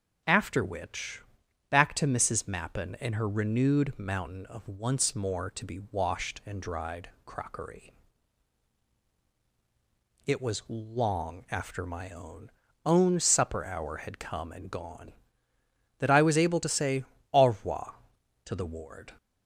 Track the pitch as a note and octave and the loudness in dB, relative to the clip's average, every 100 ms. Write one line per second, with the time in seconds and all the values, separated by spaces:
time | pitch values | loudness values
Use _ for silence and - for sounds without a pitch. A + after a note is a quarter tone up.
0 | _ _ - F#3 - C3+ F#2+ E2 - - | _ _ 4 4 4 -2 -2 -6 -10 -12
1 | - - - _ _ _ _ C#3+ D3 - | -12 -14 -20 _ _ _ _ 4 6 2
2 | D3 B2 - A2 - F#2 E2 G#2+ F2+ G#2+ | 2 2 2 0 -2 -6 -6 -6 -6 -6
3 | B2+ G#2+ G#2+ G#2+ G#2+ A#2 C3+ C#3+ C#3 - | -4 -2 0 0 0 2 4 4 2 -2
4 | G2 F#2+ E2 F#2 F2+ A2+ - G2 A#2 C3+ | -4 -4 -4 -10 -12 -12 -10 -4 0 2
5 | - G#2+ F#2+ F2+ F#2 - F#2+ - G2+ G2+ | 0 0 -2 -2 -4 -8 -10 -10 -6 0
6 | F2+ F2+ - - - G2+ F2+ E2 D#2+ E2+ | 0 0 -6 -10 -10 -8 -6 -6 -6 -8
7 | - _ - - - - D2+ - - _ | -12 _ -12 -10 -10 -10 -12 -14 -20 _
8 | _ _ _ _ _ _ _ _ _ _ | _ _ _ _ _ _ _ _ _ _
9 | _ _ _ _ _ _ _ _ _ _ | _ _ _ _ _ _ _ _ _ _
10 | _ _ - C3+ B2+ G2+ - A2+ A2 A#2 | _ _ -2 -2 -2 -4 -6 -10 -6 -2
11 | A2+ F#2 D#2+ F2 - F#2+ - - F2+ F2 | 0 0 -4 -10 -8 -6 -6 -8 -8 -8
12 | F#2 E2+ E2 F2+ G2+ _ _ _ D3+ F3 | -10 -12 -14 -16 -20 _ _ _ 4 6
13 | F3+ F3+ - - B2+ G2+ D2+ F2 D2+ D#2 | 6 4 4 4 2 -2 -4 -6 -6 -8
14 | - - - D#2+ E2 E2 F#2+ F#2 E2+ F2 | -10 -12 -8 -6 -8 -10 -10 -8 -10 -14
15 | E2 - _ _ _ _ _ _ _ _ | -18 -20 _ _ _ _ _ _ _ _
16 | C3 C#3+ D#3+ D#3 E3+ E3+ D3+ - C#3+ C3+ | 6 8 8 6 4 2 0 0 0 -2
17 | - _ _ C#3 C3 G#2 - D#2 - - | -4 _ _ 8 8 6 -4 -4 -6 -14
18 | - _ _ _ - F#2+ F2 D#2+ D2 - | -20 _ _ _ -10 -6 -6 -8 -12 -16
19 | - - _ _ | -18 -20 _ _